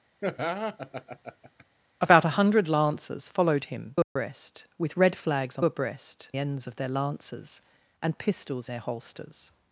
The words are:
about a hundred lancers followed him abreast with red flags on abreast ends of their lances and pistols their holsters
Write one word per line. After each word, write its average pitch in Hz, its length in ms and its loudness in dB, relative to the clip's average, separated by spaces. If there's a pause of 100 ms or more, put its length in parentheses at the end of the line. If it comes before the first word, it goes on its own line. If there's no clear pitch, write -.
(2000)
about 170 220 8
a 165 60 2
hundred 202 380 4
lancers 151 600 0
followed 156 380 2
him 113 320 -10
abreast - 680 -6 (120)
with 160 160 -2
red 185 220 6
flags 135 420 -2
on 175 60 4
abreast - 720 -2
ends 139 320 -2
of 117 80 -12
their 131 140 -4
lances 139 720 -4 (400)
and 160 160 0
pistols 131 500 -4
their 120 140 -8
holsters - 720 -10 (220)